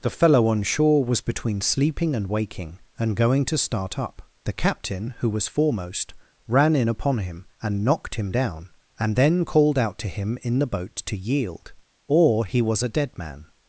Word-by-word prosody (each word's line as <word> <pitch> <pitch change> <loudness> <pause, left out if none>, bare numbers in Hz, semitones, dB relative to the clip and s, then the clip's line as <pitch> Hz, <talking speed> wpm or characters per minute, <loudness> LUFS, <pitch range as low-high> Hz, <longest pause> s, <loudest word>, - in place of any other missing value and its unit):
The - - 0
fellow 145 -9 +5
on 110 -2 +1
shore 150 +5 +3
was 120 -2 +1
between 115 -3 -3
sleeping 150 +6 +1
and 100 -4 -4
waking, 95 -5 -5 0.2
and 110 -3 -1
going 125 +4 +3
to 155 - 0
start 105 -9 -1
up; - - -6 0.2
the - - -3
captain, 105 +6 -3
who 120 - 0
was 105 -2 0
foremost, 110 -13 -1 0.3
ran 145 +6 +5
in 125 -5 +2
upon 125 +3 0
him, 90 -3 -7 0.2
and 100 -2 -2
knocked 140 +8 0
him 105 -4 -4
down; 95 -7 -3 0.3
and 110 -1 0
then 160 +7 +4
called 150 -3 +4
out 115 -4 -1
to 105 - -4
him 105 +5 -4
in 120 +1 -1
the 145 - +1
boat 90 -6 -7
to - - -4
yield, 105 -2 -4 0.4
or 145 -8 +4
he 120 +6 0
was 110 0 +1
a 125 - -2
dead 145 -2 -2
man. 75 -3 -11
115 Hz, 195 wpm, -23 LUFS, 100-140 Hz, 0.4 s, fellow